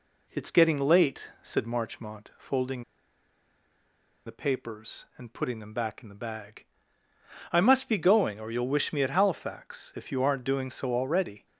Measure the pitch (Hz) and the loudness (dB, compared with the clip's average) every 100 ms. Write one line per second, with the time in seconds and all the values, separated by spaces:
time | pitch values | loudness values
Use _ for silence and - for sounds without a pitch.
0 | _ _ _ - - - 165 143 139 180 | _ _ _ -6 2 4 4 4 4 4
1 | 147 - - - - 135 113 120 113 - | 4 0 -18 -16 -2 -2 0 -4 -4 -8
2 | 107 107 - _ - 131 127 127 120 _ | -10 -10 -16 _ -4 -2 -2 -6 -10 _
3 | _ _ _ _ _ _ _ _ _ _ | _ _ _ _ _ _ _ _ _ _
4 | _ _ 113 - 147 127 - 107 110 - | _ _ -14 -6 -4 -4 -6 -12 -10 -10
5 | - - 123 - 135 113 107 110 110 - | -12 -16 -14 -6 -4 -4 -6 -4 -4 -6
6 | 107 101 117 110 101 - _ _ _ _ | -18 -10 -8 -8 -12 -20 _ _ _ _
7 | _ _ _ - - 170 208 254 - 202 | _ _ _ -20 0 2 6 4 2 2
8 | 175 220 135 104 110 117 127 143 - 147 | 6 6 4 -2 -4 -2 0 0 0 0
9 | 131 156 202 - 104 95 - - - 120 | 2 2 2 0 -8 -10 -14 -14 -10 -12
10 | - 131 135 135 123 135 131 - 131 120 | -6 0 0 0 -2 -2 -2 -4 -2 -2
11 | 131 175 160 101 _ | 0 -2 -2 -10 _